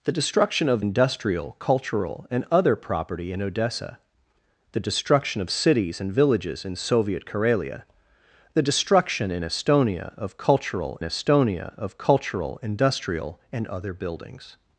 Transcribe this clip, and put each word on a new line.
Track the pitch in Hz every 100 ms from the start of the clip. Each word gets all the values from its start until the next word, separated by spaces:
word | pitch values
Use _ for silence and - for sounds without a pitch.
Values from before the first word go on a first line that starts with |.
The | -
destruction | 151 - 214 208 - 151
of | 120
industrial, | 101 104 131 - 110 87 71 -
cultural, | - 131 - 107 85 - -
and | 123 -
other | 170 175
property | 110 - 87 80 85 87
in | 92
Odessa. | 101 95 117 - - - _ _ _ _ _ _ _
The | 110
destruction | 98 - - 143 - 107
of | 90
cities | - 165 131 87 87
and | 98
villages | 101 143 110 85 -
in | 98
Soviet | 90 - 120 101 90 -
Karelia. | 104 113 110 69 - - _ _ _ _ _ _
The | 160
destruction | 143 - - 190 - - 98
in | 87
Estonia | 82 - - 147 120 90 95 -
of | 101 -
cultural | - 139 - 104 78 -
Estonia | 82 - - 147 120 87 - -
of | 98 -
cultural, | - 139 - 98 73 -
industrial, | 107 104 135 - - 82 76 82 _
and | 123 113
other | 95 98
buildings. | 92 92 82 - - - - _